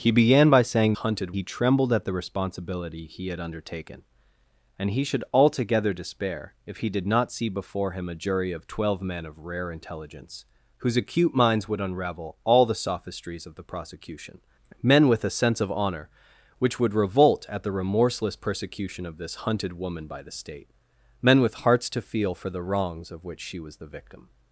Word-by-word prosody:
He 115 - +4
began 125 +6 +7
by 130 -3 +8
saying 110 -3 +2
hunted 100 -5 -3
he 100 - -2
trembled 125 +6 +1
at 110 -5 +1
the 95 - -3
responsibility 90 -2 -6
he 85 +4 -10
had 90 -2 -6
undertaken; 80 -1 -11 0.7
and 100 +1 -2
he 135 +5 0
should 140 - -2
altogether 125 -7 +4
despair, 90 -1 -8
if - - -13
he 110 - -2
did 100 -2 -4
not 120 +4 +2
see 115 -2 -4
before 100 0 -5
him 90 -1 -8
a 85 - -8
jury 95 +2 -2
of 85 -2 -9
twelve 105 -3 -2
men 90 -3 -6
of 75 0 -17
rare 90 0 -6
intelligence, 80 -6 -13 0.3
whose 125 -1 -1
acute 170 +7 +1
minds 115 -5 +3
would 105 -2 -3
unravel 90 -4 -7
all 125 +3 +7
the 115 -2 -2
sophistries 85 -5 -7
of - - -18
the - - -16
prosecution, - - -13 0.4
men 140 +4 +7
with 115 -3 +2
a - - -2
sense 115 -2 +1
of 105 -3 -1
honor, 95 -6 -3 0.5
which 125 -1 0
would 115 -4 +1
revolt 110 +8 +5
at 100 -2 -7
the 100 - -4
remorseless 105 +3 0
persecution 95 -3 -7
of 80 -2 -12
this 85 -1 -8
hunted 100 -5 -3
woman 85 -3 -8
by - - -12
the - - -19
state, - - -12 0.5
men 130 +1 +7
with 115 -2 +2
hearts 120 +2 +2
to 120 - -3
feel 105 -3 -3
for 95 - -8
the 90 -1 -7
wrongs 90 -3 -4
of 85 +1 -15
which 85 -3 -11
she 90 - -9
was 75 -2 -14
the 80 - -15
victim. 75 - -18
100 Hz, 190 wpm, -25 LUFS, 90-115 Hz, 0.7 s, by